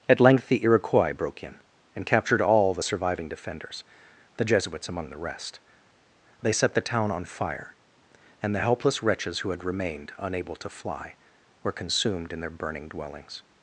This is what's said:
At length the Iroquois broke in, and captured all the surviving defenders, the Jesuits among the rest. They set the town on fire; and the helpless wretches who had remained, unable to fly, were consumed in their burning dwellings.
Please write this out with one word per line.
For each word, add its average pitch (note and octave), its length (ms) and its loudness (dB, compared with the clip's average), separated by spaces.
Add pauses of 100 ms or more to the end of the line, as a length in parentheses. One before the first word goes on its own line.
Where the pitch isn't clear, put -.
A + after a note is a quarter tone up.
At B2+ 100 8
length B2+ 280 8
the G#2+ 160 0
Iroquois A2 500 4
broke C#2+ 300 -6
in, C#2+ 160 -16 (360)
and F#2+ 100 -8
captured A2+ 360 2
all G2 320 4
the E2+ 100 -4
surviving F2+ 480 -2
defenders, - 540 -12 (540)
the A#2 80 0
Jesuits F#2+ 440 0
among E2+ 220 -6
the D2 80 -14
rest. - 400 -8 (800)
They A2+ 120 2
set - 220 2
the A2+ 60 4
town G#2+ 300 0
on F2 140 -2
fire; - 500 -6 (680)
and G#2 140 0
the F#2 80 -2
helpless B2 400 2
wretches F#2 380 0
who G2 100 -4
had F2 140 -6
remained, F2 520 -4
unable F2+ 380 -6
to - 140 -12
fly, - 460 -10 (500)
were G2+ 80 0
consumed E2+ 600 -2
in D#2+ 60 -8
their E2 100 -6
burning D#2 380 -6
dwellings. D2 560 -12 (200)